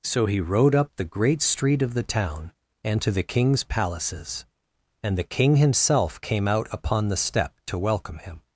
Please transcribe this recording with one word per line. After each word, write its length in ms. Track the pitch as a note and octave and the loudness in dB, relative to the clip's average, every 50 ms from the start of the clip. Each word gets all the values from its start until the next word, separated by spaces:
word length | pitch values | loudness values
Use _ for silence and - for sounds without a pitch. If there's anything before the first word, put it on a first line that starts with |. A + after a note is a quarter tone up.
| - | -6
So 220 | - - B2+ A2+ | -2 0 0 2
he 140 | G2+ G2+ G2 | 2 0 0
rode 360 | E2+ E2 F#2+ G#2+ C3 C#3+ C#3 | 0 0 2 4 4 4 4
up 160 | C#3+ C#3+ - _ | 2 0 -2 _
the 80 | - F#2+ | -8 -8
great 380 | E2+ - G2 G#2+ C3 E3 D3+ | -6 -2 0 0 0 2 0
street 400 | - - - - C#3 C#3 C#3+ C#3 | 0 -2 -2 0 0 0 2 0
of 120 | C3+ B2 A#2+ | 0 -2 -2
the 100 | A#2+ - | -4 -4
town, 480 | - - A2+ G2+ E2+ D2 D2 D#2 F2 _ _ _ _ _ _ - | -2 -2 -2 -2 -2 -4 -8 -10 -12 _ _ _ _ _ _ -4
and 180 | A2 G#2+ G#2+ | -2 -2 0
to 100 | - A2 | 0 0
the 120 | G2 F#2+ F2 | 0 0 -2
King's 400 | - - B2 B2 C3 C#3 C3 - | 0 0 2 2 4 2 0 -2
palaces. 840 | _ - A#2 G2+ F2+ F2 E2+ - - F2 D2+ D2+ - - - - _ _ _ _ _ _ _ _ _ _ _ - | _ -2 -2 -2 -2 -4 -6 -6 -8 -8 -8 -10 -10 -12 -12 -14 _ _ _ _ _ _ _ _ _ _ _ -4
And 140 | G#2 F#2+ | -2 0
the 60 | F#2 - | 0 -2
King 340 | _ - - B2+ C#3+ D3+ | _ 2 4 4 6 6
himself 640 | C#3+ D3+ C#3+ B2+ - - - D3+ B2+ F#2 D#2 - - | 6 6 6 4 2 2 2 2 2 2 0 -4 -10
came 260 | - - A2 G#2 G2+ | -6 -4 -2 0 2
out 200 | G2+ G#2 A2 - - | 2 0 0 -2 -4
upon 360 | - - - - A2 A2 G#2 | -10 -6 -2 -2 0 0 0
the 100 | G2+ G2 | 0 -2
step 360 | F2+ - - - A2+ E2 - _ _ _ | -2 -4 -2 0 -2 -2 -2 _ _ _
to 100 | - - | -6 -6
welcome 420 | F2 F#2 G#2+ A2 F#2+ _ - D#2+ D#2 | -2 0 0 -2 -2 _ -10 -14 -12
him. 220 | - - D#2+ - _ _ _ | -12 -14 -16 -16 _ _ _